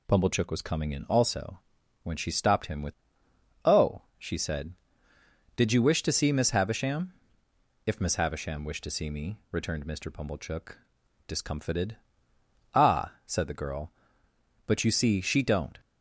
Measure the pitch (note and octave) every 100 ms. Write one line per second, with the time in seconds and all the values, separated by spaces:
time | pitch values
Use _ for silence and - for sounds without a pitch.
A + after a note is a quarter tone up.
0 | - G2+ F2+ - F2 F#2+ - D#2+ D2+ C#2+
1 | - A2+ A#2+ - - F#2+ _ _ _ _
2 | E2+ D#2+ - - G#2+ G2+ - D2 D2 -
3 | _ _ _ _ _ _ - G3+ G2+ -
4 | _ _ - D#2+ - D2 D2+ - _ _
5 | _ _ _ _ _ - A#2 B2 B2 D#3+
6 | - - D3 C#3 B2 G#2 F#2+ A2 C3 D3
7 | F3+ _ _ _ _ _ _ _ - -
8 | F2 - E2 D#2 - D2+ D2 D2+ - -
9 | D#2 D2 D#2+ G#2+ _ F2 - D#2+ D2 D2+
10 | - - D2 D2 - D#2+ - - _ _
11 | _ _ - D#2 - D2+ - E2+ G2 A2
12 | _ _ _ _ _ _ _ - C#3+ D2+
13 | - _ - - D2 D2+ C#2+ C#2 D#2+ _
14 | _ _ _ _ _ _ - G#2+ A2+ -
15 | A#2+ G2 - C#3 B2+ G2 C2+ - _ _